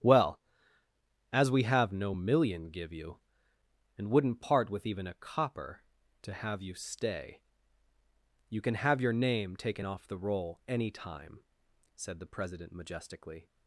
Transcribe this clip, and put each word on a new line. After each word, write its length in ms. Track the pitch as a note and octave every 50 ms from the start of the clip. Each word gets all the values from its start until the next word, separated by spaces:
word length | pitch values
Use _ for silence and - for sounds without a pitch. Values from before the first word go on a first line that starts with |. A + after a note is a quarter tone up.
"Well, 380 | - A#2+ C3 B2+ G2 D2+ - _ _ _ _ _ _ _ _ _ _ _ _ _ _ _ _ _ _ _
as 200 | - C3 C#3 C3
we 120 | B2+ C3+ A#2+
have 280 | A2 C3+ B2+ A#2+ G2
no 240 | F#2+ F#2+ G2+ G2+ G2
million 560 | F2+ F2+ G2+ C3+ E3 E3 A2 F2+ E2+ D#2+ E2
give 220 | D#2+ F2+ E2+ D#2+
you, 280 | E2 D#2+ D#2+ E2 - _ _ _ _ _ _ _ _ _ _ _ _ _ _ _ _
and 120 | - G2+ G#2
wouldn't 320 | A#2 D3 C#3 B2+ A#2 -
part 280 | - - D3 C3+ A2+ A2+
with 160 | G2+ - -
even 200 | A2 G2+ F#2+ F#2
a 80 | F2+ E2+
copper 720 | _ - - - D#3 D#3 C3+ _ - C#2 - - - _ _ _ _ _ _ _ _
to 120 | - G2+ F#2+
have 280 | - - A2 G#2 F#2+
you 120 | G2 F#2 F2
stay, 680 | - - - - - - A2+ F#2+ D#2 C2 - - - _ _ _ _ _ _ _ _ _ _ _ _ _ _ _ _ _ _ _ _ _ _
you 120 | A2 G#2+
can 120 | - B2 A#2
have 280 | G#2 B2+ C#3+ D3 C3
your 120 | B2+ A#2+ A2+
name 420 | A#2 B2+ B2+ A#2+ A2 G2+ F#2 F#2
taken 300 | - - A#2 G2+ - G2+
off 240 | G2 G2 F#2+ - -
the 80 | G2
roll 440 | F2+ F#2 G#2 G2+ F#2+ F2 E2+ E2+ _ _ -
any 220 | B2+ A#2+ A2+ G#2+
time," 500 | - - - F#2 D#2+ C#2+ C#2+ D2 - - _ _ _ _ _ _ _ _ _ _ _
said 240 | - - - F2+ E2
the 60 | F#2
president 460 | - - - G2 F2 F2+ E2+ E2+ -
majestically. 760 | F2 F2 E2+ - E2+ E2 - - - - - E2 D#2+ E2 - _ _ _ _